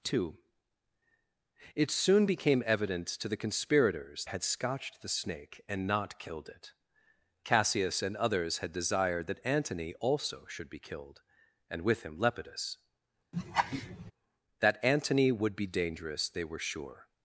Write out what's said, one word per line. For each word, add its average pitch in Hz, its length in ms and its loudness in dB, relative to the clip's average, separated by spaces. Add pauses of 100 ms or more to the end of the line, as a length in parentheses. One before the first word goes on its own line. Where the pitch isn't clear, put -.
Two 90 360 -2 (1400)
It 151 160 0
soon 202 340 6
became 147 420 4
evident 98 420 0
to - 200 -6
the 104 80 0
conspirators 95 920 2
had - 180 -6
scotched - 580 -4
the 101 80 -10
snake - 580 -6
and 95 200 -2
not 104 320 0
killed 80 300 -10
it. - 240 -18 (720)
Cassius 104 600 4
and 101 140 -4
others 98 420 2
had 85 140 -6
desired 87 540 0
that - 180 -6
Antony 113 500 -2
also 127 520 -2
should 78 220 -10
be 73 100 -12
killed, 71 420 -12 (480)
and 82 140 -6
with 110 200 2
him 78 140 -10
Lepidus. - 600 -4 (1800)
That 107 220 4
Antony 135 480 4
would 107 260 0
be 101 100 0
dangerous 85 640 -2
they 87 160 -4
were 80 160 -8
sure. 67 480 -8 (160)